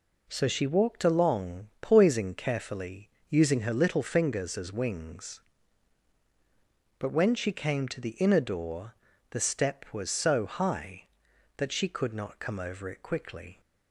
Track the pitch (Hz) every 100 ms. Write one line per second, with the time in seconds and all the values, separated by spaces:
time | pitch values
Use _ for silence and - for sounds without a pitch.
0 | _ _ _ - 135 - 139 170 226 -
1 | 175 165 170 110 90 87 104 _ - 220
2 | 185 117 95 92 - 117 - 98 92 95
3 | - _ _ 147 147 131 107 117 180 160
4 | - 170 160 107 87 - 90 101 127 90
5 | 80 95 - - _ _ _ _ _ _
6 | _ _ _ _ _ _ _ _ _ _
7 | 135 139 202 240 214 - 151 143 131 -
8 | 120 - 190 190 123 90 82 82 110 _
9 | _ _ _ 120 - - 139 - - 107
10 | 90 - 165 131 101 - 185 98 95 92
11 | _ _ _ _ _ - 139 - 190 -
12 | 123 110 104 - - 101 90 92 95 95
13 | - 170 - 85 87 - _ _ _